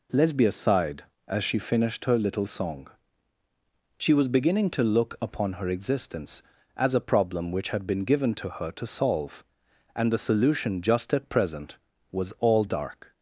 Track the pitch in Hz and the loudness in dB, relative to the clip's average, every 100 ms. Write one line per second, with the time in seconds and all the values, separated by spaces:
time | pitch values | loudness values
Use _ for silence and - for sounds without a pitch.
0 | _ 127 160 139 110 - - 95 80 73 | _ 2 2 4 2 4 2 2 2 -6
1 | - _ - 104 - 107 - 117 117 - | -16 _ -6 -4 -2 -4 0 0 0 -2
2 | - 120 101 104 101 - 87 71 69 _ | 0 0 0 -2 -4 -4 -6 -6 -14 _
3 | _ _ _ _ _ _ _ _ _ _ | _ _ _ _ _ _ _ _ _ _
4 | - 143 131 127 143 202 196 - 113 107 | 2 4 4 2 2 2 0 0 2 2
5 | 117 - 110 - 101 92 92 92 101 135 | 0 -4 -8 -2 -4 -2 -4 -2 -2 -2
6 | - 80 73 - _ _ _ - 131 127 | -2 -6 -8 -10 _ _ _ -2 0 0
7 | - 110 90 87 87 95 - 107 95 98 | 2 2 2 -2 -2 -4 -2 -4 -2 -2
8 | 98 143 131 110 92 - 82 - 120 - | 2 2 2 -2 -6 -6 -8 -8 -10 -2
9 | 135 85 71 - _ _ _ _ _ - | 0 0 -4 -12 _ _ _ _ _ -2
10 | 117 110 - 107 127 151 113 95 95 117 | 0 0 2 2 2 0 -2 -2 2 0
11 | - 139 _ 120 92 78 73 - _ _ | 2 -2 _ 0 0 -4 -12 -16 _ _
12 | _ 95 92 - 117 110 101 82 73 - | _ -6 -6 0 2 4 2 -4 -6 -12
13 | - _ | -20 _